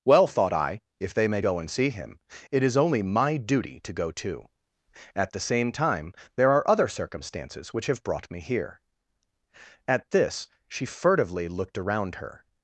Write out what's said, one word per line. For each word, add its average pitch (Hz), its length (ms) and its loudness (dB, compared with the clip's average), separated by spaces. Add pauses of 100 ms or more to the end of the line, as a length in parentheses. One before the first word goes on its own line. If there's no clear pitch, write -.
Well, 160 220 8
thought 98 280 0
I, 78 280 -2 (180)
if 98 140 -6
they 110 140 4
may 104 140 0
go 95 220 0
and 82 120 -8
see 131 180 0
him, 78 300 -10 (320)
it 131 120 2
is 131 140 2
only 143 260 4
my 120 340 2
duty 98 480 -2
to 92 80 -10
go 82 180 -4
too. 64 360 -8 (680)
At 98 180 -2
the 95 80 -6
same 120 320 0
time 95 400 -2 (240)
there 131 140 6
are 143 180 2
other 208 200 4
circumstances - 840 -10
which 113 140 -4
have 135 160 -2
brought 78 280 -4
me 87 100 -12
here." 92 400 -6 (1040)
At 131 240 0
this - 380 0 (180)
she - 180 -8
furtively 98 640 0
looked 92 300 -6
around 98 380 -2
her. - 280 -14 (180)